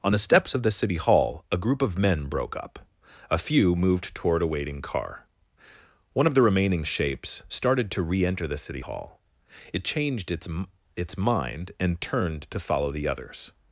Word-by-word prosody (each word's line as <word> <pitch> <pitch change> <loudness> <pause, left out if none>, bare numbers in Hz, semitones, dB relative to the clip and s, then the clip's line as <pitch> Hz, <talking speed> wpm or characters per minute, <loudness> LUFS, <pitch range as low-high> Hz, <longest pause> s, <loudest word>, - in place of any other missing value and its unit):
On 100 - +3
the 105 - +4
steps 105 - +6
of 130 - 0
the 110 - +3
City 100 -3 +2
Hall 80 - +3
a 90 - +2
group 135 +9 -1
of 95 -9 0
men 90 -8 +1
broke - - -4
up. - - -10 0.5
A 80 - +3
few 90 - +3
moved 90 0 0
toward 85 0 0
a - - +2
waiting 75 -2 -4
car. - - -6 0.9
One 140 - +3
of 160 - +3
the 135 - +7
remaining 95 -6 +3
shapes 70 -3 -1
started 125 -5 +2
to 95 - 0
re 90 +2 0
enter 90 -2 -2
the 75 - -4
City 70 -2 -5
Hall. 65 - -11 0.5
It 95 - -3
changed 135 - 0
its 85 +1 -4 0.5
its 90 +3 -4
mind 90 - -1
and 85 -2 -1
turned 80 -5 -2
to - - -5
follow 70 0 -1
the 75 +1 -4
others. - - -6
90 Hz, 190 wpm, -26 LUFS, 80-105 Hz, 0.9 s, the